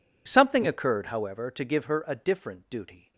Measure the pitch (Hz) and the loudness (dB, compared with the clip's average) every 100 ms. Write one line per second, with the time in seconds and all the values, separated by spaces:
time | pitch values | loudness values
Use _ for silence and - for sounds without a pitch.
0 | _ _ - 262 277 277 190 - 135 107 | _ _ 4 6 6 2 0 0 0 0
1 | - 113 101 98 123 - 127 151 139 156 | -2 -6 -6 -6 -8 -6 -2 -2 0 -4
2 | 160 131 - 190 - 92 _ 120 95 90 | -2 -4 -2 -2 -4 -14 _ -10 -10 -18
3 | _ | _